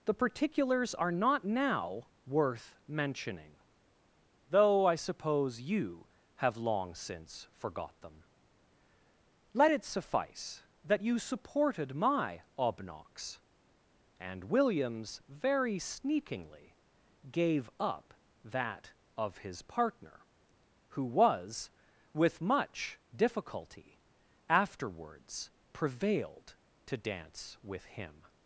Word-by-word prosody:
The 215 - +3
particulars 255 0 +2
are 175 +1 +1
not 250 +10 +3
now 225 - 0 0.2
worth 130 -8 0
mentioning, 130 - -4 0.9
though 200 +2 +7
I 170 -2 +6
suppose 145 -8 -1
you 125 - -3 0.3
have 125 -3 +2
long 105 -6 -1
since 80 -1 -10
forgot - - -8
them. 80 0 -19 1.3
Let 295 +8 +8
it 295 -3 +2
suffice - - -4 0.2
that 210 -1 +3
you 235 +2 +2
supported 255 - -1
my 270 - +2 0.2
obnox, 95 -10 -4 0.8
and 95 0 -9
Williams 130 - +1
very 245 - +1
sneakingly 265 - -4 0.5
gave 160 -8 +2
up - - -3 0.3
that - - -4 0.2
of 105 -3 -4
his 95 -4 -11
partner, 235 -3 -3 0.6
who 135 - -3
was, 120 - +3 0.4
with 165 +1 +3
much 255 - 0 0.2
difficulty, - - -2 0.5
afterwards 80 - 0 0.2
prevailed 160 +7 -2 0.3
to - - -5
dance - - -8
with - - -10
him. - - -13
155 Hz, 95 wpm, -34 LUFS, -, 1.3 s, Let